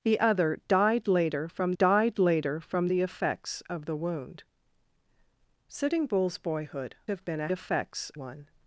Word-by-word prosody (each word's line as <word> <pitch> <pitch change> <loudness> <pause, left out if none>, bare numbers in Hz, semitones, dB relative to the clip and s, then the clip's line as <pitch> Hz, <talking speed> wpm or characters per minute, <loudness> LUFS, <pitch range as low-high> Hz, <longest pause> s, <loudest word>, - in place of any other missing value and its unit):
The 220 -1 +3
other 185 -8 +3
died 210 +5 +4
later 165 -5 +2
from 180 +2 -2
died 205 +5 +4
later 160 -5 +3
from 175 +2 -1
the 180 0 +2
effects 185 0 -3
of 170 -4 -6
the 160 - -3
wound. 160 -4 -6 1.3
Sitting 300 +2 0
Bull's 185 -6 0
boyhood 155 -6 -5
have 200 -4 -5
been 160 -3 -4
a 155 - -3
effects 185 0 -3
one. 145 0 -13
180 Hz, 145 wpm, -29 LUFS, 155-195 Hz, 1.3 s, died